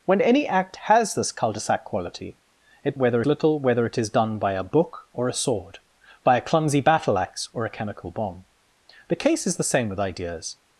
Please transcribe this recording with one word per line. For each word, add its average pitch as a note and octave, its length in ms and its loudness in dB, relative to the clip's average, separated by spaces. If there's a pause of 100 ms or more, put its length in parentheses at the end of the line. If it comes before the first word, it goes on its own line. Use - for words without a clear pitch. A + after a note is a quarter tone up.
When G3 160 4
any B3+ 260 4
act F#3+ 280 -2 (120)
has A3 260 4
this A2+ 180 -2
cul A2+ 220 -2
de G#2 60 -6
sac - 260 -2
quality F2+ 520 -8 (460)
it C#3 140 -4
whether A#2+ 300 2
little D3+ 340 2
whether A#2+ 260 2
it A2 120 -4
is A2+ 120 -2
done A2 300 0
by G2+ 140 0
a F#2+ 100 -4
book D3 500 0
or B2 140 -4
a B2 60 -4
sword, G2 460 -4 (440)
by - 140 6
a - 40 0
clumsy D3+ 400 2
battle C#3+ 380 2
axe - 340 -6
or A#2+ 120 -4
a G#2+ 40 -4
chemical G#2 420 -10
bomb. F#2+ 340 -8 (640)
The F3 60 0
case D#4+ 300 0
is F#3 120 -2
the D#3 60 -4
same B2 260 0
with F#2+ 100 -6
ideas. F2 580 -6 (220)